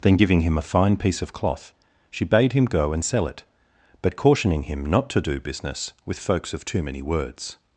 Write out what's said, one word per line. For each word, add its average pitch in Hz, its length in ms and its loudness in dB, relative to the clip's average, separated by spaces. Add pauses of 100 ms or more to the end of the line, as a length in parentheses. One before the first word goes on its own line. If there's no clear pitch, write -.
Then 98 160 6
giving 92 260 4
him 82 160 2
a 76 120 -4
fine 98 280 4
piece 95 240 -2
of 87 120 -10
cloth, - 400 -6 (360)
she - 160 -6
bade 110 280 4
him 131 120 4
go 76 280 0
and 80 100 -2
sell 101 240 -2
it, - 180 -10 (580)
but 92 140 0
cautioning 92 480 2
him 71 220 -8
not - 240 0
to 92 120 0
do 71 180 -4
business - 520 -10 (140)
with 92 140 -8
folks - 340 -2
of - 100 -10
too 87 200 -4
many 67 180 -8
words. 71 560 -6 (180)